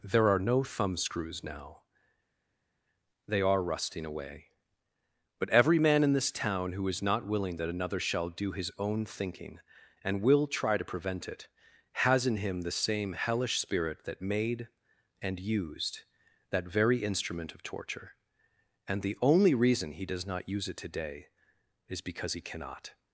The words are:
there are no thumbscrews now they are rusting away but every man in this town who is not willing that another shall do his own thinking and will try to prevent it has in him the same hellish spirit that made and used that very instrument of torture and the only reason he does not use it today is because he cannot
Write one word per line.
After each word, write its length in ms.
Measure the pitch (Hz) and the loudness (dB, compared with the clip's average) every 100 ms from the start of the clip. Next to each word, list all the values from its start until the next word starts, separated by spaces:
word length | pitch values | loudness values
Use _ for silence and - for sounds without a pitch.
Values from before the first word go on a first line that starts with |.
there 260 | 101 117 107 | 2 4 6
are 100 | 95 | 6
no 240 | 101 127 | 4 0
thumbscrews 800 | 135 - 101 90 - 85 80 80 | 0 -2 0 0 -4 -4 -6 -8
now 400 | 82 73 73 78 _ _ _ _ _ _ _ _ _ _ _ _ _ _ - | -10 -10 -12 -16 _ _ _ _ _ _ _ _ _ _ _ _ _ _ -2
they 120 | 104 | 2
are 220 | 95 98 | 4 4
rusting 420 | 87 78 - 87 | 2 -2 -4 -6
away 440 | 78 76 69 76 - _ _ _ _ _ _ _ _ _ | -6 -6 -8 -12 -18 _ _ _ _ _ _ _ _ _
but 140 | 101 | 4
every 260 | 117 127 165 | 6 6 6
man 260 | 156 151 | 6 6
in 100 | 147 | 4
this 180 | 139 - | 4 0
town 420 | - 110 95 92 | -2 -2 -2 -2
who 140 | 95 95 | -2 -2
is 160 | 90 | 0
not 200 | 101 110 | 2 0
willing 340 | 101 104 98 85 | 0 0 0 -2
that 120 | 82 | -2
another 300 | 87 90 92 | -2 -2 -2
shall 320 | - 92 87 | -2 -2 -4
do 200 | 85 101 | -4 -4
his 200 | 87 87 - | -4 -8 -4
own 260 | 104 107 | -2 -2
thinking 540 | 110 - 95 85 80 80 _ - - _ | -4 -6 -6 -6 -14 -16 _ -20 -20 _
and 200 | 95 98 | -2 2
will 240 | 110 143 147 | 4 4 2
try 320 | - 120 104 | -2 0 0
to 120 | 92 | 0
prevent 380 | 90 95 92 - | -4 -4 -4 -8
it 200 | - - _ _ _ _ - | -12 -16 _ _ _ _ 0
has 200 | 131 131 | 4 4
in 120 | 123 107 | 4 0
him 260 | 101 90 | 0 -2
the 80 | 87 | -4
same 420 | - - 107 101 | -2 -2 0 -2
hellish 460 | 82 - 117 123 - | -2 -2 0 0 -2
spirit 460 | - 92 80 78 | 0 0 0 -4
that 180 | - - | -8 -6
made 460 | 95 104 113 117 117 _ _ _ _ _ | -2 -2 -2 -4 -8 _ _ _ _ _
and 180 | 98 92 | -6 -4
used 640 | 95 110 80 73 - - _ _ _ _ _ | 0 0 -2 -6 -8 -10 _ _ _ _ _
that 160 | 92 | -4
very 380 | 87 101 113 123 | 0 2 4 4
instrument 500 | 104 98 - 85 80 | 0 -2 -4 -6 -6
of 80 | - | -10
torture 540 | - - - - - _ _ _ _ _ _ _ - | -10 -10 -10 -12 -12 _ _ _ _ _ _ _ -4
and 160 | 98 | -2
the 160 | 98 - | -2 2
only 320 | 127 170 202 | 6 8 6
reason 380 | 123 123 120 80 | 6 4 4 -2
he 160 | 78 92 | -6 -6
does 180 | 92 | -6
not 240 | 90 90 - | -4 -6 -4
use 180 | 101 95 | -4 -4
it 100 | 85 | -8
today 500 | 87 82 78 71 - _ _ _ _ _ _ | -8 -6 -6 -8 -16 _ _ _ _ _ _
is 120 | 92 | -8
because 320 | - - 90 | -8 -6 -6
he 80 | 87 | -6
cannot 540 | - 82 69 67 - _ _ | -8 -10 -10 -12 -16 _ _